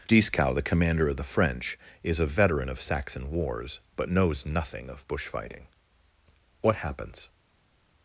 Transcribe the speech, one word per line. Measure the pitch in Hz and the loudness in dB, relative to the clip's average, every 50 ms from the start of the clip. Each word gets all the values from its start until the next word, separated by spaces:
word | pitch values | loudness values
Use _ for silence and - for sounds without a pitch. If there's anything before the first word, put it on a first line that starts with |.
| _ | _
Dieskau, | - 113 113 107 - - - 71 65 64 | 6 6 6 6 6 4 2 2 2 2
the | 71 | 0
commander | 71 - - 85 87 82 82 80 80 | 0 2 2 4 4 4 4 2 2
of | 73 69 | 2 0
the | 67 - | -2 -6
French, | - - 110 92 73 60 62 - - - _ - - - _ - | -2 2 2 2 2 0 -4 -6 -8 -8 _ -16 -20 -20 _ -2
is | - 82 80 | -2 0 0
a | 82 | 0
veteran | 71 73 95 101 92 78 71 65 65 | 0 4 4 4 4 4 0 -2 -4
of | 67 - | -4 -4
Saxon | - - 80 71 67 - - 65 64 69 | -2 -2 -2 -2 -4 -6 -8 -8 -8 -4
wars, | 78 85 80 65 58 57 60 - - - _ _ _ | -2 -2 -2 -2 -4 -6 -8 -10 -12 -14 _ _ _
but | - - - | -6 -4 0
knows | 90 92 95 85 76 69 - | 2 2 2 2 0 -2 -4
nothing | 76 78 85 78 - - - 64 65 | -2 -2 -2 -4 -4 -10 -12 -10 -12
of | 65 67 - | -14 -14 -8
bushfighting. | - 71 67 - - - 58 53 - - - - - _ _ _ _ _ _ _ _ _ _ _ _ _ _ _ _ _ _ | -8 -6 -6 -6 -6 -6 -8 -8 -8 -14 -16 -18 -20 _ _ _ _ _ _ _ _ _ _ _ _ _ _ _ _ _ _
What | - 110 107 | 2 2 2
happens? | - - 76 65 - 52 - - - - - _ _ _ _ _ _ _ _ _ _ _ _ _ _ | 2 -4 -6 -6 -6 -10 -10 -10 -12 -12 -12 _ _ _ _ _ _ _ _ _ _ _ _ _ _